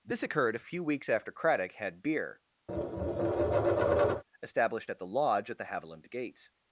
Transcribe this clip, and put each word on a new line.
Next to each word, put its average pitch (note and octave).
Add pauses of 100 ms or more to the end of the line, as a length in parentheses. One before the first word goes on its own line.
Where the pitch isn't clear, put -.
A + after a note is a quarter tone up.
This A#3
occurred B2+
a A#2
few F3
weeks D3
after A2
Craddock G#2
had F#2
beer, G#2+ (2000)
established A2+
at G2
the F#2
lodge A2
at A#2
the G2+
Haviland E2
gates. A#2 (220)